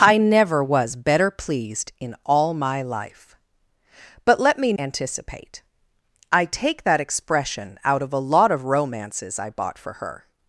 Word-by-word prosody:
I 210 +2 +9
never 215 -9 +4
was 135 -3 0
better 150 +10 +3
pleased 120 - -6
in 120 -4 -11
all 150 +3 +3
my 135 -2 -2
life! 125 -1 -10 0.9
But 240 0 +6
let 290 0 +4
me 255 -4 +1
anticipate. 135 -3 -8 0.7
(I 175 0 +4
take 290 - -3
that 155 - +4
expression 135 - -3
out 140 0 +2
of 140 -1 -6
a 135 - -1
lot 155 +12 +4
of 130 -4 -2
romances 130 -7 -3
I - - -7
bought - - -7
for - - -12
her. - - -12
140 Hz, 155 wpm, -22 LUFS, 130-175 Hz, 0.9 s, I